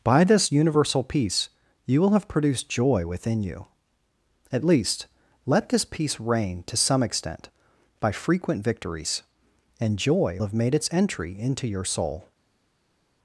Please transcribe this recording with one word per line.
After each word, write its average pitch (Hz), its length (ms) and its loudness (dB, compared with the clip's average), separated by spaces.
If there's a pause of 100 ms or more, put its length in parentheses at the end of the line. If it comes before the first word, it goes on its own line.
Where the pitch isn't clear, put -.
By 135 200 6
this 202 280 4
universal 147 520 2
peace - 460 -2 (360)
you 135 160 2
will 196 100 4
have 202 160 2
produced 147 420 -2
joy 120 360 2
within 107 380 -4
you. 92 240 -8 (840)
At 127 120 -2
least, 151 420 2 (400)
let 180 240 2
this 226 160 0
peace - 340 -6
reign 110 480 -2
to 113 100 -6
some 131 260 2
extent - 460 -6 (500)
by 110 120 2
frequent 165 520 -2
victories, 90 580 -4 (580)
and 107 200 0
joy 135 420 0
have 101 120 -2
made 117 220 0
its 151 180 -2
entry 98 440 -2
into 127 300 -4
your 95 180 -4
soul. 78 440 -6 (960)